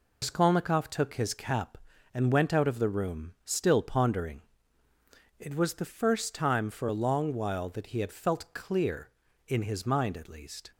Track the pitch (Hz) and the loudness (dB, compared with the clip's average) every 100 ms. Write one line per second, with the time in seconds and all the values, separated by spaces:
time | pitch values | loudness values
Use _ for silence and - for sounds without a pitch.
0 | _ _ - - 175 175 170 160 - - | _ _ -6 4 4 4 2 -2 -2 -2
1 | 143 - 107 - - 127 90 - - - | -2 0 -4 -4 -2 -2 -2 -12 -20 -20
2 | _ 123 127 139 156 160 143 117 110 101 | _ 0 4 4 4 4 2 2 0 0
3 | 95 80 80 - - - 185 131 - 131 | -2 -4 -10 -14 -6 0 4 4 4 2
4 | 123 98 82 71 _ _ _ _ _ _ | 2 2 -4 -10 _ _ _ _ _ _
5 | _ - _ _ 151 143 170 - 175 - | _ -20 _ _ -8 0 0 0 -8 0
6 | 226 226 - - 147 123 107 - 117 107 | 2 2 -2 -2 2 2 0 -2 -2 0
7 | 123 139 151 123 107 95 90 107 - 120 | 2 2 0 -2 -2 -2 -4 -8 -6 -4
8 | 98 - 180 165 - - - 190 139 73 | -4 -2 -2 -2 -6 -16 -4 0 0 -2
9 | - _ _ _ - 127 107 98 120 139 | -12 _ _ _ -4 -2 -2 -4 0 0
10 | 117 82 - 78 67 - - | 0 -4 -12 -16 -14 -16 -16